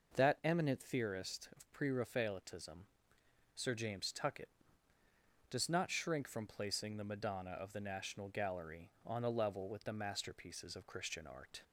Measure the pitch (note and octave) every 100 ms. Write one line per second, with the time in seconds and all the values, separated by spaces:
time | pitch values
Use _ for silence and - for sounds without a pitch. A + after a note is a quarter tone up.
0 | _ - C3+ - D#3 E3+ D3+ B2+ - C3+
1 | A2 F#2+ F#2 - - - - - C#3+ B2+
2 | A2+ B2+ A2 F#2+ - F2 - E2 G2 _
3 | _ _ _ _ _ - - A2+ A2+ F#2+
4 | - - C#3+ - - _ - _ _ _
5 | _ _ _ _ _ B2 - E3+ F3 -
6 | - D#3 B2+ A#2 G#2+ - G#2 - G#2+ G#2+
7 | G2+ G#2 G#2+ F#2+ F#2 F2+ F#2+ G#2 G#2 F#2+
8 | - - G2 G#2+ G2+ F2+ D#2+ E2 F2 _
9 | - A#2 A#2+ A#2 G#2+ G2 F#2+ G#2+ - G#2+
10 | G2+ G2 - - F2+ - F2 F#2 - F#2+
11 | - E2+ D#2 B1+ - - -